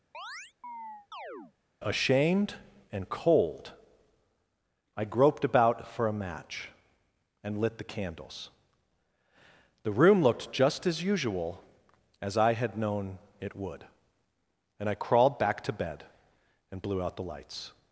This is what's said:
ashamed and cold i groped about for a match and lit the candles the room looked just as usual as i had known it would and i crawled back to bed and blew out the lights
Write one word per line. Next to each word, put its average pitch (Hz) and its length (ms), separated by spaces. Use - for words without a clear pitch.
ashamed 156 720
and 95 160
cold 104 640
i 107 60
groped 123 400
about 120 460
for 117 180
a 107 60
match 92 560
and 104 160
lit 113 180
the - 80
candles - 640
the 110 80
room 170 320
looked - 300
just - 340
as 165 160
usual 101 580
as 101 160
i 113 160
had 110 260
known 101 400
it 98 160
would 90 260
and 104 100
i 104 60
crawled 127 460
back 104 240
to - 80
bed 80 320
and 92 100
blew 95 220
out 87 140
the 101 60
lights - 500